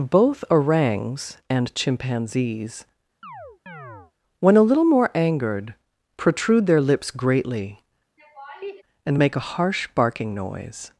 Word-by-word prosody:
Both 245 - +3
orangs 140 -6 0
and 125 -1 -2
chimpanzees, 120 -3 -4 1.6
when 195 +4 +7
a - - +9
little 270 +9 +4
more 260 -8 +4
angered, 115 -11 -2 0.4
protrude 225 +6 +2
their 160 -4 +4
lips 140 0 0
greatly, 125 -6 -3 1.2
and 145 -1 0
make 140 -1 +2
a 130 - -6
harsh 180 +4 -2
barking 115 -3 -1
noise. 95 -2 -11
135 Hz, 105 wpm, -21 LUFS, 115-170 Hz, 1.6 s, a